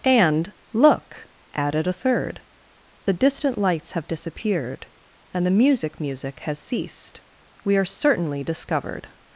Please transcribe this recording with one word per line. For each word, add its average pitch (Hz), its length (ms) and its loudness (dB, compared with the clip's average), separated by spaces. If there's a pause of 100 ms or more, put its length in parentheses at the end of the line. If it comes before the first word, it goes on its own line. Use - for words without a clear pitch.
"And, 185 500 4 (200)
look!" - 540 2 (260)
added 147 320 -2
a 180 80 -2
third; 208 480 -2 (640)
"the 196 80 2
distant 247 420 0
lights 180 360 -2
have 160 160 -6
disappeared, 160 800 -4 (440)
and 180 140 -2
the 180 60 2
music 233 480 2
music 139 400 -6
has 147 180 -6
ceased. - 640 -8 (420)
We 196 140 2
are 196 80 2
certainly 151 580 0
discovered." - 680 -4 (260)